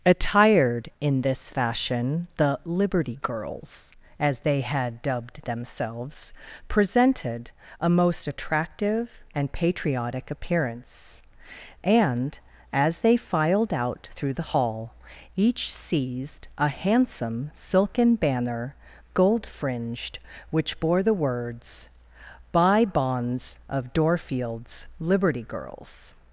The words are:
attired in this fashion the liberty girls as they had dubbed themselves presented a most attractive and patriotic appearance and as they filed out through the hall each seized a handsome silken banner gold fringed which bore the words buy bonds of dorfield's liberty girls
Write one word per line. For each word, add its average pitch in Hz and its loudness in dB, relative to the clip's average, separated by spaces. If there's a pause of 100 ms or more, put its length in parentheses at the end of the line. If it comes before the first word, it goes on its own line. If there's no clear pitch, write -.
attired 180 6 (100)
in 139 2
this 131 -2
fashion 127 -2 (100)
the 143 2
liberty 170 -2
girls - -8 (280)
as 143 0
they 143 2
had 123 -4
dubbed 123 -4
themselves 117 -8 (340)
presented 202 2 (280)
a - 0
most 175 2
attractive 208 -2 (120)
and 143 0
patriotic 127 -2
appearance 131 -4 (600)
and 151 2 (340)
as 147 2
they 226 6
filed 190 0
out 123 -4
through 139 -4
the 156 -2
hall 117 -2 (400)
each 220 0
seized 131 -4 (100)
a 147 0
handsome 147 0
silken 233 2
banner 123 -2 (360)
gold 208 2
fringed 120 -6 (300)
which - -2
bore 175 2
the 220 2
words 120 -4 (640)
buy 196 6
bonds 127 -2 (120)
of 127 -4
dorfield's 127 -2 (100)
liberty 165 2
girls - -12 (180)